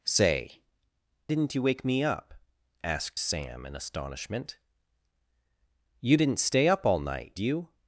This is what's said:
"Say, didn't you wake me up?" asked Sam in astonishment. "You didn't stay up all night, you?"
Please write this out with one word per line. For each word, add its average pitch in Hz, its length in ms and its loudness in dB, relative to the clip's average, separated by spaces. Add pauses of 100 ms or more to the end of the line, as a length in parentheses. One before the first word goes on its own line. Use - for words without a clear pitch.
"Say, 76 580 2 (640)
didn't 151 280 0
you 135 80 0
wake 131 220 0
me 131 180 2
up?" 143 320 -4 (480)
asked - 380 -4
Sam 64 480 -6
in 69 80 -10
astonishment. 71 840 -8 (1400)
"You 127 160 6
didn't 143 220 2
stay 139 300 4
up 190 180 2
all 92 140 4
night, 69 380 -8
you?" 147 300 -2 (200)